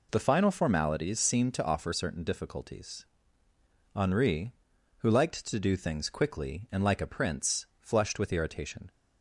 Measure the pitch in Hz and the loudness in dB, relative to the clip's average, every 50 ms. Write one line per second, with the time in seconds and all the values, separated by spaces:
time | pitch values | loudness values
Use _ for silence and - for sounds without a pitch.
0 | _ _ - 107 - - 135 175 202 208 185 - 180 143 95 80 76 76 78 78 | _ _ -2 2 4 4 4 6 4 4 2 2 2 4 4 4 4 2 0 0
1 | 78 90 110 - - - - 120 123 127 127 - - 78 80 78 - 82 82 - | -2 -4 -2 0 0 0 2 2 2 2 0 -2 0 0 0 0 0 -4 -4 -2
2 | - 87 - 85 82 98 92 - 87 - - 80 64 - - - - - - - | -4 -4 -4 -4 -4 -4 -2 -4 -6 -8 -8 -10 -10 -10 -14 -14 -12 -14 -16 -16
3 | - _ _ _ _ _ _ _ _ _ _ _ _ _ _ _ _ _ _ 104 | -16 _ _ _ _ _ _ _ _ _ _ _ _ _ _ _ _ _ _ 0
4 | 98 95 92 107 139 117 78 76 92 123 _ _ _ _ _ _ _ _ _ _ | 2 2 4 4 4 2 2 0 -4 -8 _ _ _ _ _ _ _ _ _ _
5 | - 113 110 123 156 165 - - - - - 110 90 98 95 90 - 85 78 76 | 2 4 6 6 4 2 -2 -10 -8 -6 -4 0 2 2 2 2 0 -4 -4 -4
6 | 76 - - - 147 143 - 80 71 67 69 87 110 _ - 95 98 101 98 - | -6 -6 0 0 -2 -2 0 -6 -6 -6 -6 -8 -10 _ -2 0 2 2 2 0
7 | 85 - - - 139 92 73 67 - - - - - _ _ _ _ - - 110 | -2 -8 -2 -2 -2 -2 -2 -2 -2 -2 -2 -4 -6 _ _ _ _ 0 2 2
8 | 101 - - - 104 - 95 85 80 80 - - 76 - - - - - _ _ | 2 2 -2 -4 -2 -2 0 -2 -2 -2 -4 -8 -10 -8 -10 -14 -16 -18 _ _
9 | _ _ _ _ | _ _ _ _